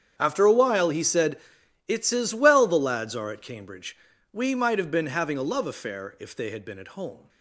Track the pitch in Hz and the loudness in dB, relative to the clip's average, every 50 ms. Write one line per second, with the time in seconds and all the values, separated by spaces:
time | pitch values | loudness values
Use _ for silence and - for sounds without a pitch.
0 | _ _ _ _ 139 151 - - 202 208 220 240 262 254 226 190 175 170 147 165 | _ _ _ _ -2 0 2 4 6 6 6 6 4 4 4 2 2 0 0 -2
1 | 156 - - 170 160 151 - - - - _ _ _ _ _ _ _ - 226 220 | -2 0 2 2 2 0 -2 -6 -18 -20 _ _ _ _ _ _ _ -6 -6 -2
2 | - - 233 247 240 208 226 220 277 294 294 277 247 185 170 156 139 131 123 113 | -2 -2 -2 -2 -2 -4 -2 6 6 8 8 8 6 4 4 2 2 0 -2 -4
3 | 113 110 117 117 107 107 107 - - - 123 107 98 95 98 90 - - - _ | -4 -6 -6 -6 -6 -6 -8 -10 -12 -14 -14 -14 -14 -14 -16 -14 -14 -16 -18 _
4 | _ _ _ _ _ _ - 202 254 262 269 247 247 240 226 196 180 151 147 165 | _ _ _ _ _ _ -6 -4 -2 -2 -2 0 0 0 0 -2 -2 -2 -2 -2
5 | 160 139 127 170 165 147 147 135 131 151 247 285 208 147 123 - - 117 98 98 | -2 -2 -4 -4 -4 -4 -4 -4 -4 -4 -4 -4 -6 -6 -10 -8 -10 -8 -8 -8
6 | 95 101 - _ 101 - - - 120 107 107 110 95 110 101 95 98 - - 190 | -10 -12 -12 _ -16 -14 -10 -8 -8 -8 -8 -10 -12 -14 -14 -14 -16 -16 -12 -12
7 | 185 147 - - _ _ _ _ | -12 -12 -12 -16 _ _ _ _